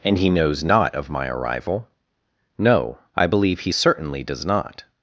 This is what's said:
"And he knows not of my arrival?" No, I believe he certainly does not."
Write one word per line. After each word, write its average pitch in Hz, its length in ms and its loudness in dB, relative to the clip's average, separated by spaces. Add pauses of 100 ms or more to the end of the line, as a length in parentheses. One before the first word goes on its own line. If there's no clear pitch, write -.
"And 98 140 2
he 92 120 2
knows 78 340 2
not 92 320 2
of 71 140 -6
my 69 180 -6
arrival?" 64 600 -4 (680)
No, 98 400 2 (180)
I 87 120 4
believe 98 340 2
he 92 100 -2
certainly 73 540 0
does 67 220 -8
not." 95 380 -2 (200)